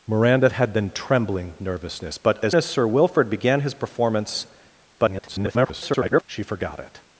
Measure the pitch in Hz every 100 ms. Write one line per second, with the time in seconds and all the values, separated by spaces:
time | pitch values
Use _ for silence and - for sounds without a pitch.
0 | - 110 117 131 131 127 120 107 101 -
1 | - 131 107 95 90 82 95 90 90 -
2 | 90 - 113 - 107 170 - - 117 120
3 | 180 160 117 104 123 139 139 - 117 -
4 | 117 110 104 - - _ _ _ _ _
5 | 110 95 - - 104 117 131 - - 135
6 | - 151 - - 101 95 87 76 69 -
7 | _